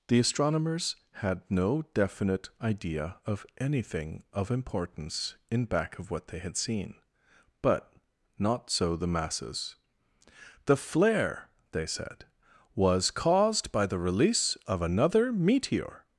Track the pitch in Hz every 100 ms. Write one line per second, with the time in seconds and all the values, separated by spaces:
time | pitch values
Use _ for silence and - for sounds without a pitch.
0 | - 120 120 - 147 156 160 165 - -
1 | _ - 98 92 _ 92 95 151 151 -
2 | 98 - 101 95 - _ 113 101 87 78
3 | 80 92 - 104 - - 135 143 104 82
4 | 78 87 - 101 98 123 131 98 87 -
5 | 76 - - - _ 117 117 85 78 -
6 | 87 80 - 82 92 - - 110 87 -
7 | _ _ _ _ _ _ 135 95 - _
8 | _ _ _ - 104 123 - - 87 85
9 | 87 85 78 - 58 - - - _ _
10 | _ _ - - - - - 139 - 156
11 | 214 214 92 - - _ _ 82 80 -
12 | - - - _ _ _ _ - 95 92
13 | - - 165 185 214 214 - 107 101 95
14 | 90 92 185 233 - - - 95 85 90
15 | 160 220 247 220 170 262 - 98 - -
16 | _